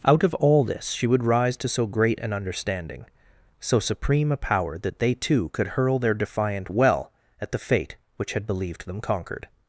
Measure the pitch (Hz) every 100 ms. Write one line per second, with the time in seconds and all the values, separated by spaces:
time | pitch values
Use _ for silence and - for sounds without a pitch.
0 | - 156 185 - 147 151 117 - - -
1 | 117 127 117 120 123 123 123 - 113 110
2 | 113 - 113 101 95 - - 95 80 65
3 | - _ _ _ _ _ - 117 - 104
4 | - 143 151 143 - 101 85 82 98 -
5 | 120 127 - 143 80 - 95 - 131 131
6 | 120 104 107 - 107 101 92 101 131 76
7 | - _ _ _ 104 113 - 113 69 -
8 | _ - - - 110 95 90 82 - 98
9 | - 98 - - - _